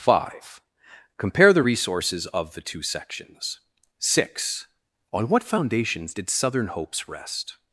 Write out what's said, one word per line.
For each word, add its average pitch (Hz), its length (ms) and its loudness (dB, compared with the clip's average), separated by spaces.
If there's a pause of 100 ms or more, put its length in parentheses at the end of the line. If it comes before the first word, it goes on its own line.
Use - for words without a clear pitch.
Five, - 600 2 (580)
Compare 180 340 6
the 170 80 6
resources 90 680 0
of 82 260 -4
the - 80 -12
two - 200 -10
sections. - 800 -10 (380)
Six, - 680 -2 (440)
On 101 160 0
what 226 160 4
foundations 117 720 -2
did 95 180 -8
Southern 127 380 0
hopes 85 420 -8
rest? - 500 -12 (140)